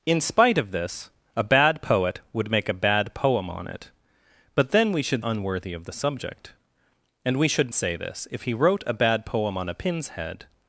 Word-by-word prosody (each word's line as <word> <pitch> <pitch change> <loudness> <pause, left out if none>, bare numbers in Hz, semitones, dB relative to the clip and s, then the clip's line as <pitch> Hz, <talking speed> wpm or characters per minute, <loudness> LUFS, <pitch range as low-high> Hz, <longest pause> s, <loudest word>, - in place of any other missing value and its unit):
In 165 +1 +3
spite 225 +9 +5
of 110 -10 0
this 85 0 -6 0.2
a 115 - +1
bad 145 +7 +5
poet 90 0 0
would 110 -2 -3
make 110 -2 +1
a - - 0
bad 105 +2 +1
poem 125 -10 0
on 90 0 -9
it; - - -13 0.6
but 140 -2 +2
then 215 0 +5
we 165 -6 0
should 135 -5 -2
unworthy 95 -5 -4
of 85 0 -11
the - - -11
subject. 140 -3 -6 0.7
And 130 +1 0
we 155 +1 +4
should 140 -5 +1
say 85 - 0
this - - -8
if - - -8
he 120 - -3
wrote 175 - +3
a 120 - -1
bad 115 -1 +2
poem 105 -4 -2
on 90 -1 -5
a 85 - -5
pin's 170 -5 -4
head. 80 0 -9
115 Hz, 210 wpm, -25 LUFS, 95-150 Hz, 0.7 s, spite